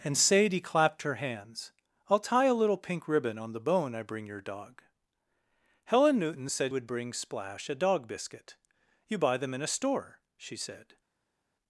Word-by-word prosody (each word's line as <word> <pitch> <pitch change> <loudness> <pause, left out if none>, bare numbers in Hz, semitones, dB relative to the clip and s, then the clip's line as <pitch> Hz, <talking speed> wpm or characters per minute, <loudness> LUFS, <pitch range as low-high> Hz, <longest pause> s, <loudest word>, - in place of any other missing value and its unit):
and 145 -2 -1
Sadie 195 -2 +7
clapped 155 -2 +2
her 145 -2 -2
hands. 115 -5 -8 0.4
"I'll 200 +1 +5
tie 245 +5 +3
a 260 - +6
little 215 -4 +3
pink 175 -2 -7
ribbon 130 -8 0
on 110 0 -10
the 115 - -8
bone 140 0 0
I 115 - -7
bring 110 0 -9
your 105 -1 -11
dog." 100 +5 -13 1.0
Helen 260 +3 +6
Newton 155 -6 -4
said 135 -1 -1
would 130 -3 -5
bring 120 0 -6
Splash 100 +1 -7
a 145 - -3
dog 180 -4 +1
biscuit. - - -11 0.5
"You 215 - -3
buy 125 -9 +2
them 135 -1 -6
in 130 - -6
a 155 - -4
store," 270 - -2 0.2
she - - -13
said. - - -10
145 Hz, 180 wpm, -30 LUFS, 115-190 Hz, 1.0 s, Sadie